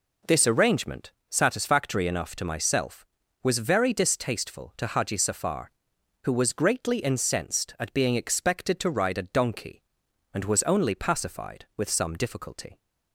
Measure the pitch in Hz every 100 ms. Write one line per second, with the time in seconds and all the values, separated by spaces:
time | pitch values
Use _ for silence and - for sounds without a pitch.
0 | _ _ - - 123 117 226 170 - 65
1 | - _ _ - 135 - - 143 - 104
2 | 87 87 82 - 90 80 - 113 67 -
3 | _ _ _ _ 131 120 113 196 254 -
4 | 185 - - 113 - - 62 - 117 131
5 | 110 98 - - 87 69 60 _ _ _
6 | _ _ - 123 123 - 190 254 - 240
7 | 135 131 - 107 76 - - - 110 139
8 | 127 120 - - 180 180 - 180 185 120
9 | 95 95 90 135 123 - - - _ _
10 | _ _ _ 98 95 104 - 202 139 95
11 | - - - - 52 53 - - 104 -
12 | 82 82 123 - - - - - _ _
13 | _